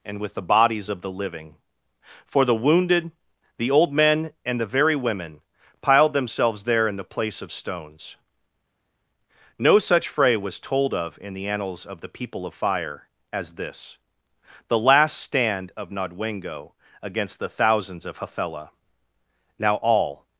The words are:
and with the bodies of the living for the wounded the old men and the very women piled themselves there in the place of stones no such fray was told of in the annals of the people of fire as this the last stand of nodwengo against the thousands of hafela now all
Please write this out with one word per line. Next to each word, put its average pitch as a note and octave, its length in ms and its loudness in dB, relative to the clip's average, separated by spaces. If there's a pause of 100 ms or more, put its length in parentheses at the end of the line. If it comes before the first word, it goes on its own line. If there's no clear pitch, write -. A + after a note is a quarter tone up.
and G#2 160 -8
with G2+ 140 -6
the G#2+ 80 -6
bodies G#2+ 500 0
of F#2+ 120 -6
the F#2+ 100 -6
living E2+ 440 -10 (680)
for C3+ 200 2
the A#2+ 100 4
wounded E3+ 560 2 (460)
the A#2+ 140 -2
old D3 220 4
men D3+ 380 2 (140)
and B2 160 -2
the A2 60 0
very C#3+ 280 2
women F#2+ 460 -4 (400)
piled C#3+ 320 6
themselves A#2+ 500 0
there A2+ 240 2
in G2+ 100 -2
the G2 60 -8
place A2 380 -6
of F#2 100 -12
stones D#2 680 -10 (1400)
no D#3 200 6
such F3 300 2
fray B2+ 280 2
was G2 240 -6
told C3+ 340 -2
of E2+ 260 -4
in G2 140 -10
the G2 120 -8
annals G2+ 380 -6
of F2+ 160 -12
the A2 80 -12
people G#2+ 380 -10
of E2+ 80 -10
fire E2+ 540 -6 (240)
as E2+ 220 -8
this - 440 -12 (680)
the A#2 100 2
last C#3 400 6
stand G#2 580 -2
of G2 140 -10
nodwengo F#2 840 -6 (300)
against G#2 360 -6
the F#2+ 100 -6
thousands G2+ 580 0
of E2+ 120 -10
hafela D#2+ 520 -6 (880)
now G#2 180 0
all G2 480 0 (140)